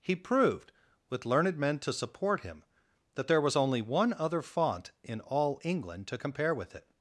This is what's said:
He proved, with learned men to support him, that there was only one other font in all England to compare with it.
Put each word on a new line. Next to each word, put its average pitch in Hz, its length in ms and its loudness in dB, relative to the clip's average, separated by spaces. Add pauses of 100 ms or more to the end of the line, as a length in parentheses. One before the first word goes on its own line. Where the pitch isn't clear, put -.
He 180 140 0
proved, 180 560 2 (380)
with 127 160 -4
learned 156 320 4
men 147 220 0
to 135 140 -2
support - 480 -2
him, 80 240 -12 (500)
that 135 120 -4
there 165 140 6
was 143 160 2
only 131 240 4
one 165 320 0
other 160 280 -2
font 131 520 -2 (100)
in 113 180 -8
all 143 440 0
England 101 420 -4
to 127 100 -6
compare 143 380 -2
with 110 220 -6
it. - 120 -16 (140)